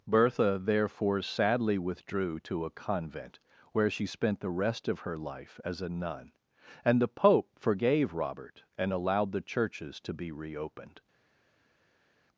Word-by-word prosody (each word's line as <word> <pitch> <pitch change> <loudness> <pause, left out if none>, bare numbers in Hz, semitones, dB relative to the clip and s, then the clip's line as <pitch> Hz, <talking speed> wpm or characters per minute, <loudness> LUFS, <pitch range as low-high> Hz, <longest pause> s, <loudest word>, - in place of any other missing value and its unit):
Bertha 110 -4 +5
therefore 105 -1 +2
sadly 110 +1 +2
withdrew 90 -1 -3
to 80 - -4
a 80 - -7
convent, 85 -7 -6 0.3
where 105 -1 +4
she 105 - -2
spent 105 +1 -1
the - - -4
rest 100 +6 -1
of - - -1
her 85 -2 -5
life 75 -1 -10
as 90 +1 -5
a 90 - -4
nun, 85 -5 -6 0.5
and 120 0 +6
the 120 - +5
Pope 200 +8 +6
forgave 125 +6 +3
Robert - - -6
and 95 +1 0
allowed 95 +2 +1
the - - -2
churches - - -3
to - - -6
be 85 -2 -8
reopened. 75 0 -10
95 Hz, 145 wpm, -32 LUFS, 85-110 Hz, 0.5 s, and